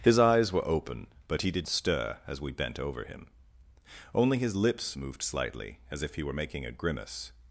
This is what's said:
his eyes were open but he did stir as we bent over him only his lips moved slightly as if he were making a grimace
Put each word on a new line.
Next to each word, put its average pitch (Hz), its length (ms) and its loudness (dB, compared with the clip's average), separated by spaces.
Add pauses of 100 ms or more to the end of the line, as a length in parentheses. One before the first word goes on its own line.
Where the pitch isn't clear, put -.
his 117 140 8
eyes 117 340 6
were 90 160 0
open 69 400 -2 (200)
but 78 160 -2
he 92 80 2
did 87 160 -4
stir 67 500 -2 (100)
as 69 140 -8
we 71 100 -6
bent 65 280 -6
over 67 240 -6
him - 240 -14 (840)
only 127 240 4
his 117 180 0
lips 107 420 2
moved 67 260 -8
slightly 58 580 -6 (120)
as 71 100 -6
if 73 140 -6
he 78 80 -6
were 69 100 -4
making 71 320 -6
a 60 60 -8
grimace 64 600 -6 (200)